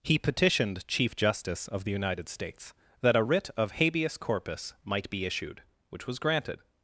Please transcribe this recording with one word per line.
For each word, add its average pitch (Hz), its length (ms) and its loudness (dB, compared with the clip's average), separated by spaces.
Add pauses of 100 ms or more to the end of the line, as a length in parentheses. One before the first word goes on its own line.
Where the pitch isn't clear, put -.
He 156 140 4
petitioned 123 680 2
Chief - 280 0
Justice 104 520 0
of 95 160 -4
the 101 80 -2
United 95 360 -2
States - 460 -12 (280)
that 120 140 6
a 110 80 6
writ 151 360 2
of 107 160 0
habeas 160 440 0
corpus - 560 -4 (100)
might 101 260 -2
be 92 160 -4
issued, - 360 -6 (280)
which - 180 -10
was 123 120 -8
granted. 156 400 -2 (240)